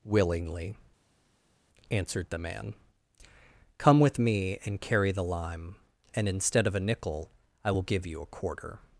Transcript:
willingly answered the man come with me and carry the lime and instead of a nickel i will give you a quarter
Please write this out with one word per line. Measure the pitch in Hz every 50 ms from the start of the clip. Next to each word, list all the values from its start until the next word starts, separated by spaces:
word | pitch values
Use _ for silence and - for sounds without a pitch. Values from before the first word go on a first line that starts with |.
| _
willingly | 110 104 104 95 85 85 85 82 80 85 85 82 95 101 - - _ _ _ _ _ _ _ _ _ _ _ _ _ _ _ _ _ _ _ _ -
answered | 120 101 87 - - 95 90 -
the | 85 85
man | 85 82 92 104 107 110 104 _ _ _ _ _ _ _ _ _ - - - - - - _ - - _ _ -
come | - 147 143 147
with | 147 135 - -
me | 117 117 107 101 95 92 98 - -
and | 104 101 98
carry | - - 117 104 98 98
the | 95 98 90
lime | 87 90 85 82 82 85 82 82 82 98 - _ _ _ _ _ _ -
and | 117 104 101
instead | 92 98 - - - 120 104 101
of | 95
a | 98
nickel | 92 104 113 - - 90 76 78 76 - _ _ _ _ _ _ _
i | 101
will | 95 95
give | 92 - 104 92 85
you | 87 80 78
a | 76
quarter | - - - - 87 73 - - 80 82 - - _ _